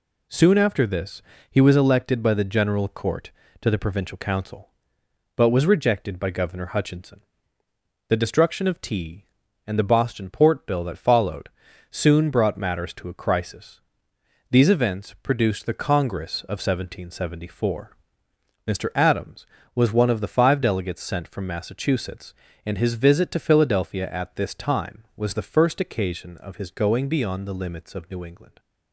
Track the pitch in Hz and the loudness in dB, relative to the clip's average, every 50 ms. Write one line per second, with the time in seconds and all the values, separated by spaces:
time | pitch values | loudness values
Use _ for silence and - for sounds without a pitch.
0 | _ _ _ _ _ _ - - 156 175 196 202 202 208 - - 123 101 98 85 | _ _ _ _ _ _ 2 4 6 6 6 6 2 2 2 0 -2 0 -2 -4
1 | 82 - - - _ _ - - _ _ _ 135 135 139 139 143 139 135 131 127 | -6 -8 -14 -20 _ _ -20 -20 _ _ _ 6 6 8 6 6 4 4 2 2
2 | - - 127 117 110 113 107 104 101 98 98 113 104 104 104 101 101 98 _ - | 2 -2 -4 0 2 0 2 2 0 0 2 0 2 2 0 0 -2 -4 _ -4
3 | - 95 90 87 - - _ _ _ _ _ - - 117 104 101 - 107 95 101 | -4 -4 -4 -4 -10 -16 _ _ _ _ _ -2 0 0 0 0 -2 -2 -2 -2
4 | 92 - - - - 104 95 95 95 - - - - _ _ _ _ _ _ _ | -4 -4 -10 -8 -4 -2 -2 -2 -4 -6 -14 -18 -20 _ _ _ _ _ _ _
5 | _ _ _ _ _ _ _ - 120 117 120 131 143 170 208 160 - 123 104 - | _ _ _ _ _ _ _ 2 4 4 4 4 4 4 2 2 2 0 0 0
6 | _ 101 98 87 101 95 87 - 90 87 87 92 90 - - 104 98 - 92 90 | _ -10 -6 -4 -6 -4 -2 -2 -4 -4 -4 -10 -10 -4 -4 -4 -4 -4 -12 -14
7 | - - - - _ _ _ _ _ _ _ _ _ _ _ _ _ _ _ _ | -14 -18 -20 -20 _ _ _ _ _ _ _ _ _ _ _ _ _ _ _ _
8 | _ _ 113 110 113 - - 156 160 165 - - 190 190 170 _ - - 113 92 | _ _ 0 0 0 0 4 2 2 2 2 -4 -4 -4 -4 _ -8 -6 -6 -6
9 | 85 80 80 101 _ _ _ _ _ _ _ _ _ - 107 107 104 98 117 113 | -6 -8 -12 -16 _ _ _ _ _ _ _ _ _ -4 -2 -2 2 4 2 2
10 | 117 117 - - 98 92 - - 151 156 160 135 _ - 98 87 85 87 78 - | 2 -2 -6 -12 -14 -14 2 4 4 4 4 0 _ -6 -6 -4 -4 -6 -10 -2
11 | _ 127 123 117 107 87 78 73 - - _ _ _ _ _ _ _ _ - - | _ 4 4 4 4 0 -6 -10 -14 -18 _ _ _ _ _ _ _ _ -10 2
12 | - 151 147 151 156 156 131 123 110 107 - - 101 92 90 87 87 87 - - | 4 4 6 6 4 2 2 2 2 2 0 -2 -4 -4 -4 -4 -6 -8 -10 -12
13 | - 90 85 - - 110 92 87 85 - - - - - - _ _ _ _ _ | -12 -12 -12 -6 0 0 0 0 -2 -8 -16 -20 -20 -20 -20 _ _ _ _ _
14 | _ _ _ _ _ _ _ _ _ _ 123 127 135 170 202 156 127 101 92 95 | _ _ _ _ _ _ _ _ _ _ 4 6 6 6 4 2 2 -2 -2 -6
15 | 98 - - _ _ - 127 113 113 110 104 - - - 113 - - - 143 147 | -10 -16 -20 _ _ -4 0 2 2 0 0 -2 -6 -8 -8 -6 0 0 2 2
16 | 143 120 98 78 80 - - - - - 101 - - 104 92 87 92 87 - - | 2 0 -4 -6 -8 -8 -10 -12 -8 -8 -8 -4 -2 -2 -2 -2 -4 -10 -10 -14
17 | 90 87 - - 92 82 85 82 85 85 - _ 110 101 82 - - - _ _ | -14 -14 -8 -8 -8 -8 -6 -10 -14 -14 -8 _ -4 -4 -4 -6 -10 -16 _ _
18 | _ _ _ _ _ _ _ _ _ _ _ _ _ - 104 - - - _ 139 | _ _ _ _ _ _ _ _ _ _ _ _ _ -6 -4 -4 -4 -4 _ 2
19 | 151 165 131 92 - - - - - _ _ _ _ _ _ 123 120 110 107 117 | 2 2 2 0 -4 -12 -18 -20 -20 _ _ _ _ _ _ 0 0 2 4 4
20 | 120 123 117 107 104 - - - 123 131 147 143 131 113 98 95 90 92 85 - | 4 4 2 -2 -2 -2 0 2 4 4 4 2 2 0 0 0 -4 -6 -8 -8
21 | - - 104 90 82 - - 101 98 92 87 85 - - 92 - - 147 135 120 | -8 -6 -6 -6 -6 -8 -10 -8 -6 -6 -6 -8 -10 -12 -14 -6 -2 0 0 0
22 | - - - - - - _ _ _ _ _ _ _ 104 104 92 117 117 117 113 | -2 -8 -14 -14 -20 -20 _ _ _ _ _ _ _ -6 -2 0 0 -2 0 2
23 | 123 139 143 151 180 - - 160 - - 156 156 156 127 107 95 87 - - 95 | 4 4 4 4 0 -2 -4 -6 2 4 4 4 4 2 0 -2 -2 -4 -4 -6
24 | 95 - 90 90 90 - _ - 101 - - - - 143 139 110 85 - - - | -6 -4 -6 -8 -8 -8 _ -6 -6 -6 -6 -8 -4 -2 -2 -2 -4 -8 -14 -18
25 | _ _ _ - 107 101 - 110 101 - - 156 165 165 - - 185 _ - - | _ _ _ -6 -6 -4 -4 -6 -8 0 2 2 2 2 0 -6 -8 _ -4 -4
26 | 104 92 85 - - 87 87 - - 95 92 - 98 90 _ - 107 101 113 127 | -4 -2 -4 -6 -12 -16 -18 -14 -16 -16 -10 -10 -10 -10 _ -2 0 0 0 0
27 | 139 139 160 156 120 98 92 95 101 101 95 92 92 87 85 82 _ - - 98 | -2 -2 -2 -2 -2 -2 -4 -6 -6 -6 -6 -6 -6 -6 -8 -10 _ -12 -12 -12
28 | 90 _ 95 90 87 85 87 - - - _ _ _ _ _ _ _ _ | -10 _ -10 -10 -10 -12 -14 -18 -20 -20 _ _ _ _ _ _ _ _